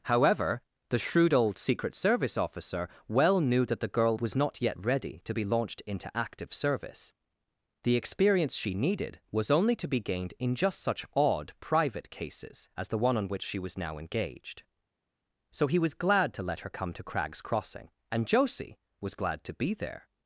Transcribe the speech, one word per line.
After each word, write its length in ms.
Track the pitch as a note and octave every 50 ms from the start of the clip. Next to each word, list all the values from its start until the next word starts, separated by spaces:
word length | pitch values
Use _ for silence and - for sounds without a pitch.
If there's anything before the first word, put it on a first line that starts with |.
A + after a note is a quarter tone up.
| _
However, 580 | - A#2+ A#2+ C3 E3 G3+ C#3+ F2+ D#2+ G#2+ B2 _ _ _ _ _ _
the 80 | -
shrewd 360 | A#2 - - - E3+ E3+ E3+ D3+
old 240 | B2+ A#2 G#2+ G2
secret 380 | - - - B2+ - - F#2 -
service 420 | - - G3 A#3+ A3 D#3 A2+ -
officer 520 | A2+ F#2 - - F2+ D#2 - - F2 F2+ - - - _
well 320 | - G#2 B2 D3+ F3+ G3 F#3
knew 260 | E3 B2+ B2 B2+ B2+
that 140 | A#2 A#2+ -
the 160 | - G2+ -
girl 220 | A#2+ A2+ A2+ A2+
was 180 | A2 A#2+ A2 -
not 260 | B2+ C#3+ - - -
yet 220 | A#2+ A2 - - F#2
ready 380 | A2+ C3+ C#3 - - - E2+ _
to 100 | - G#2+
be 120 | A2+ G#2+
launched 360 | G2 A#2 A#2 A#2 - - -
into 340 | - - G2+ F#2+ - - -
active 380 | A2+ A#2 - - - F#2 - -
service. 600 | - - D3 C#3 - - - - - - - _ _ _ _ _ _ _ _ _ _ _ _ _ _ -
The 120 | B2 A#2+
experience 600 | A#2+ - - - - F#3 G#3 G3+ F#3 E3 C#3 -
she 200 | - - G#2 F#2
needed 440 | F#2+ A#2 E3+ G#3 - - A1 - - _ _
was 180 | - G#2+ A2 -
only 260 | C#3+ E3 G3+ A3+ A#3+
to 100 | - -
be 120 | C#3+ C3+ B2
gained 340 | G#2 - F#2 F2+ F#2 F2+ -
in 180 | _ B2+ B2+ B2
just 260 | - F3 G3 - -
such 240 | - - A2 - - - _
odd 380 | C3+ D3+ C3+ F#2+ D#2 D2+ - - _
private 500 | - - D#3 D#3+ D#3+ C#3 - - - -
cases 600 | - - E2 D2 - - - - - - - - _
as 120 | - F#2+ -
the 80 | -
one 200 | G#2+ A2+ B2+ B2
on 100 | A2 G2+
which 160 | F#2 G2 F#2+ -
she 140 | - -
was 200 | G2 F2+ F2+ -
now 200 | F#2+ F2 D#2+ D#2
engaged, 680 | D2+ D#2+ E2 - A2+ G2+ D2 B1 - _ - - - _ _ _ _ _ _ _ _ _ _ _ _ _ _ _ _ _ _
so 160 | - - D3+
he 120 | C3+ D#3 F3+
was 160 | E3 D#3+ -
glad 380 | _ - F#3 G3+ G3 F3 B2+ -
to 80 | -
let 180 | F#2+ F2+ E2 -
her 100 | - F2+
come 220 | - - F#2+ F2
to 120 | E2 - -
Cragg's 380 | - - G2+ D#2 D2+ D#2 -
Crossing, 480 | - - A#2 G#2+ - - - - - - _ _ _ _
and 160 | - A#2 A2+ -
Josie 500 | - A#3+ C#4 B3+ - - - - - _ _ _ _ _
was 160 | G2+ F#2+ -
glad 260 | - G2+ F2 D#2+ D2+ _
to 100 | - D#2+
be 200 | _ B2 F3 G#3+
there. 340 | - - D2 - - - _ _ _ _